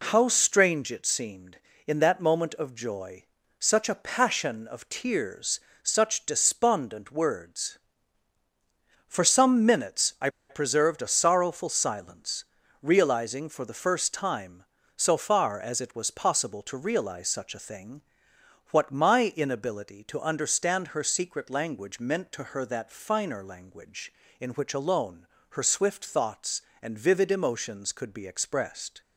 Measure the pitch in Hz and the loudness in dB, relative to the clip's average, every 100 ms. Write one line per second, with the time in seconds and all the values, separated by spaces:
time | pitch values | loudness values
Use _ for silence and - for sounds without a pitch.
0 | - 220 247 - - 202 185 156 120 117 | 4 4 6 4 4 6 4 2 -6 -4
1 | - - 113 95 90 - _ _ - 151 | -2 -2 -4 -12 -20 -20 _ _ -4 4
2 | 160 180 160 165 160 - 143 113 117 98 | 4 4 2 2 0 -4 -10 -6 -6 -6
3 | 92 95 _ _ _ _ - 214 220 196 | -10 -14 _ _ _ _ 2 2 0 -6
4 | - - 247 - 147 110 113 120 - - | -6 2 2 2 -4 -6 -12 -14 -12 -8
5 | 247 196 101 - - - _ _ - - | -2 -2 -2 -6 -6 -6 _ _ -2 2
6 | 220 - - 143 - - 240 196 117 107 | 2 0 -2 0 0 4 4 4 -2 -10
7 | 98 147 160 98 85 - - - _ _ | -8 0 0 0 -10 -8 -8 -10 _ _
8 | _ _ _ _ _ _ _ _ _ _ | _ _ _ _ _ _ _ _ _ _
9 | _ - 170 - 262 247 220 202 98 - | _ 2 4 8 6 8 6 4 2 -2
10 | - - 139 _ _ - 139 143 156 147 | -4 0 -4 _ _ -6 0 4 2 0
11 | 113 - 170 180 180 - 165 - 131 104 | -2 4 4 4 2 -2 -4 -2 -2 -2
12 | 87 87 - - - _ _ _ 139 190 | -10 -14 -10 -10 -12 _ _ _ 4 6
13 | 151 117 117 127 156 - 117 110 185 175 | 6 2 0 -6 -10 -10 -10 -2 -2 0
14 | - - 196 127 92 90 _ _ _ - | -2 -2 -4 -4 -8 -18 _ _ _ -2
15 | - 160 - 208 131 104 104 123 127 117 | 2 2 4 2 4 -2 -6 -6 -6 -6
16 | - - 190 151 117 104 - 131 175 226 | -8 0 0 2 -4 -8 -10 -8 -2 -2
17 | 101 90 90 - - 104 - 104 101 143 | -2 -6 -6 -6 -8 -14 -14 -14 -14 -18
18 | _ _ _ _ _ _ _ 156 - 139 | _ _ _ _ _ _ _ 2 2 2
19 | 170 240 220 - 143 120 120 104 104 101 | 4 4 2 0 -2 -2 -4 -6 -12 -16
20 | 107 143 156 156 151 - 175 185 170 151 | -10 -6 -4 -2 -2 0 0 -2 -4 -4
21 | 143 - 180 143 131 135 165 123 98 - | -2 -2 -4 -6 -4 -4 -4 -6 -10 -8
22 | 120 165 180 - 131 139 123 120 110 - | -2 -2 -4 -12 -8 -8 -4 -6 -8 -16
23 | - 214 196 107 95 92 92 - - - | -2 -2 -2 -8 -12 -16 -18 -20 -16 -14
24 | - _ _ _ 127 127 139 143 147 180 | -14 _ _ _ -8 -6 -4 -2 0 0
25 | 104 85 _ _ _ - - - 196 - | -2 -10 _ _ _ -2 0 2 0 -2
26 | - 151 110 101 - - _ _ 117 107 | -4 -2 -2 -4 -8 -8 _ _ -12 0
27 | 131 185 185 196 151 117 - 101 98 - | 2 4 2 0 0 -2 -8 -8 -10 -8
28 | 117 104 92 - - 143 110 - - - | -10 -10 -12 -8 -4 -2 -4 -8 -14 -16
29 | _ | _